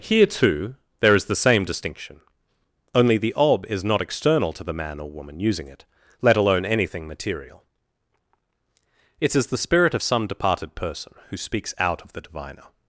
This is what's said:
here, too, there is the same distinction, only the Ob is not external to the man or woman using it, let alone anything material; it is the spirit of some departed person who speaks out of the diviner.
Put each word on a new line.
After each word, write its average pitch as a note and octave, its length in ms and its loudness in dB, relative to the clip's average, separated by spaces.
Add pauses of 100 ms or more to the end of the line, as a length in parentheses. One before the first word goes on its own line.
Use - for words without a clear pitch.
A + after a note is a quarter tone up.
here, A3 240 4
too, G2+ 500 0 (240)
there G#2+ 160 6
is F#2+ 100 0
the G#2 100 -2
same A2+ 280 2
distinction, E2 580 -10 (760)
only A#2+ 220 6
the A2 180 -2
Ob C3 320 2
is G2 160 -6
not G#2 180 0
external A#2+ 520 0
to - 100 -14
the D#2+ 100 -8
man D2+ 260 -8
or D2 100 -12
woman D2 300 -16
using F2+ 280 -2
it, - 180 -20 (360)
let A#2 140 6
alone G2 300 4
anything F#2+ 420 -2
material; D2+ 560 -10 (1600)
it D3 160 -2
is C3 120 2
the B2+ 100 -4
spirit E3+ 360 0
of A#2+ 100 -2
some A#2 240 -2
departed F2+ 480 -4
person - 400 -10 (160)
who F#2+ 80 -10
speaks - 400 -8
out F2+ 240 -2
of - 120 -20
the F2+ 80 -12
diviner. C#2+ 420 -14 (240)